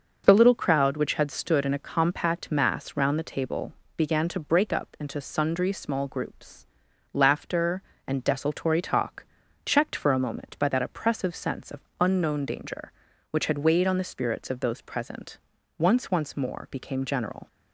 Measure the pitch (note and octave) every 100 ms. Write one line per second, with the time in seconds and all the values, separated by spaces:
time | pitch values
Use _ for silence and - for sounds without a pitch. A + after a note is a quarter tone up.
0 | _ _ - G3+ A#3 B3 - D#3 C#3 D3
1 | D3+ - D3 - - D3+ C#3 C#3+ - -
2 | E3 - E3+ E3+ - D3 A#2+ D3+ - -
3 | C#3 D3+ - - C3 D2 - - _ -
4 | D#3 D#3 E3 E3+ D3+ E3+ G#3 - - -
5 | D3 D3 - - D#3 E3 F#3 G3 - C3+
6 | C#3 C3 - - - - _ _ _ _
7 | _ C#3 C#3 D3+ - E3+ E3+ F#3 _ _
8 | - C3+ B2+ C3+ D3 - E3 D#3+ - B2
9 | - - - _ _ _ - C#4 D#4 -
10 | D3 C3 B2+ - - - C#3+ C3 B2+ -
11 | A3+ A3+ F3+ - D#3+ - - D3 _ _
12 | F#3 F#3+ D#3+ D3 C#3 - - - - _
13 | _ _ _ D#3 - C#3+ D#3 E3 F#3 F#3
14 | F3+ - B2 A2 - C3 B2 A#2 - B2
15 | A#2 - - - _ _ _ - E3+ B3
16 | - F3 D3+ - C3 - - B2+ - C3
17 | C3+ C3+ A2 - - _ _